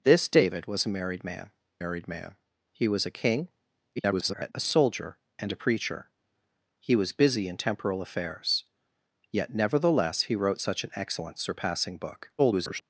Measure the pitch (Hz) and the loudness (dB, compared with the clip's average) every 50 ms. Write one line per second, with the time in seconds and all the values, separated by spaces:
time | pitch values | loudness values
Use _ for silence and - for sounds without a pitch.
0 | _ 131 156 170 - - - 165 101 90 - 85 90 - 101 98 - 113 98 95 | _ 6 6 6 6 4 4 4 4 4 0 -4 -6 -4 -4 -2 -2 -2 -2 -2
1 | 92 92 92 90 - 92 87 92 95 104 _ _ _ _ _ _ 87 87 87 87 | -4 -4 -6 -6 -8 -8 -10 -10 -12 -16 _ _ _ _ _ _ -6 -6 -6 -6
2 | 85 - 90 82 87 87 98 _ _ _ _ _ _ _ _ _ 123 107 101 98 | -6 -8 -10 -10 -10 -14 -16 _ _ _ _ _ _ _ _ _ 2 2 2 2
3 | - 92 _ - - 120 110 135 175 - _ _ _ _ _ _ _ _ _ - | 0 -4 _ -2 0 0 0 0 -2 -6 _ _ _ _ _ _ _ _ _ -2
4 | - 101 98 92 - - 95 - - - - - - - - 165 143 120 - - | 0 2 2 2 0 -2 -4 -4 -8 -8 -6 -4 -2 4 4 4 4 4 2 -4
5 | 82 85 - _ _ _ _ - 107 101 95 - - 127 117 107 - - - - | -10 -10 -12 _ _ _ _ -8 -6 -6 -6 -2 0 0 0 2 -2 -6 -8 -8
6 | - _ _ _ _ _ _ _ _ _ _ _ _ _ _ _ - - 123 107 | -12 _ _ _ _ _ _ _ _ _ _ _ _ _ _ _ 2 2 4 4
7 | 95 90 - - 139 143 123 113 98 90 87 - - - 104 - - 104 95 95 | 4 0 4 4 4 4 4 0 -4 -4 -6 -4 -2 -2 -2 0 -2 -2 -2 -2
8 | 90 - - 90 87 85 80 - - - - - - _ _ _ _ _ _ _ | -6 -6 -4 -4 -4 -4 -8 -6 -2 -2 -2 -2 -4 _ _ _ _ _ _ _
9 | _ _ _ _ _ _ - 104 - - - 107 107 104 151 147 156 170 160 123 | _ _ _ _ _ _ -2 -2 -2 -2 0 0 0 2 2 2 4 4 4 4
10 | 85 80 80 - - - 123 101 101 98 95 - - - 95 - - - - 101 | 2 2 0 -2 -2 0 0 0 2 0 0 0 -2 -4 -4 -4 -6 -8 -8 -8
11 | 98 - - - 82 80 82 - - - 87 - - 92 87 - - 92 92 87 | -6 -6 -6 -8 -8 -10 -8 -8 -6 -6 -6 -4 -4 -4 -2 -2 -4 -6 -6 -8
12 | - - - _ - - _ - 143 123 104 92 85 - - - _ | -10 -10 -10 _ -20 -16 _ 2 4 4 4 2 0 -2 -8 -10 _